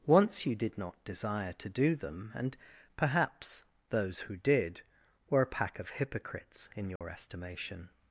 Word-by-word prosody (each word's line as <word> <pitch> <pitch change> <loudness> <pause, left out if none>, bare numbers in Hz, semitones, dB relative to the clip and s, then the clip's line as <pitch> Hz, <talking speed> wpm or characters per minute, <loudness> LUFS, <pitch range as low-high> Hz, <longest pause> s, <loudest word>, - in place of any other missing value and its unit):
Once 195 +3 +8
you 125 - +3
did 110 -1 -2
not 90 -4 -7
desire 105 -4 -2
to 105 - -9
do 140 +11 +5
them, 95 - -8
and, 130 +3 -3 0.4
perhaps, - - +2 0.3
those 95 -6 0
who 100 - -7
did, 90 -4 +4 0.5
were 135 -2 +7
a - - -3
pack - - -1
of - - -7
hypocrites, - - -5
in 100 -2 -4
your 85 -2 -8
estimation. 90 +1 -7
105 Hz, 155 wpm, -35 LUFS, 90-130 Hz, 0.5 s, Once